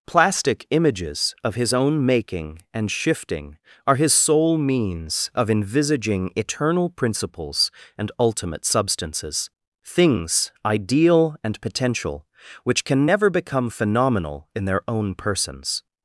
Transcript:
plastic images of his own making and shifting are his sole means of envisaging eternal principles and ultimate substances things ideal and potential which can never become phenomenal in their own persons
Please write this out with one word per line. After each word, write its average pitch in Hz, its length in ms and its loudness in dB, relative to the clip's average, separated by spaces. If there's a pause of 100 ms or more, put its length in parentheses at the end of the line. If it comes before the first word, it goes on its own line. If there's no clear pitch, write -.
plastic 165 640 2
images 104 720 0
of 107 120 -2
his 120 180 0
own 139 320 2
making 87 540 0 (140)
and 110 180 -2
shifting 78 640 -4 (300)
are 139 80 4
his 147 180 2
sole 160 440 4
means 104 760 -2
of 113 140 0
envisaging 107 840 0
eternal 165 540 -2
principles 92 840 -4 (260)
and 104 220 -4
ultimate 110 460 -2
substances 87 840 -4 (360)
things 117 680 2 (140)
ideal 151 800 4
and 107 160 -4
potential 107 680 -4 (380)
which 123 200 0
can 139 220 4
never 196 260 4
become 135 400 -2
phenomenal 107 840 0
in 101 120 -4
their 95 220 0
own 107 260 -2
persons - 680 -6 (220)